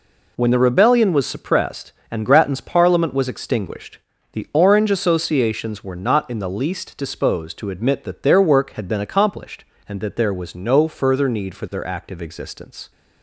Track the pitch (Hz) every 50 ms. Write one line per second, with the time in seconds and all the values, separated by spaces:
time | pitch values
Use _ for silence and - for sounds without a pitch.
0 | _ _ _ _ _ _ _ - 123 120 123 123 127 123 123 170 208 240 247 240
1 | 226 196 165 143 131 - - - _ - 165 127 85 - - - - - _ _
2 | _ _ 117 110 110 110 135 156 - - 139 - - - - 175 175 180 180 170
3 | 170 151 - 135 131 127 117 - - - 135 113 98 - - - - - - -
4 | _ _ _ _ _ _ _ 113 - _ - 151 180 196 202 208 214 202 202 185
5 | - 180 165 160 - - 156 139 120 110 107 - - 113 107 - - 98 90 87
6 | 95 117 135 151 - - 120 107 98 92 95 107 131 165 190 - - - - -
7 | 139 - - - 143 127 101 85 80 78 - - 113 101 92 85 110 131 139 131
8 | _ 101 87 _ - 135 165 196 196 165 143 135 135 - - - 101 90 113 101
9 | 104 - - 196 208 208 - - - - - - - _ _ _ _ - 101 98
10 | 107 101 - - 113 104 98 90 90 - - 87 92 113 127 147 156 156 - -
11 | 139 131 131 131 143 131 117 107 98 95 90 - 104 92 - 95 - - 92 90
12 | _ - 95 85 87 80 - - 71 71 - - - - - - - - _ _
13 | _ _ _ _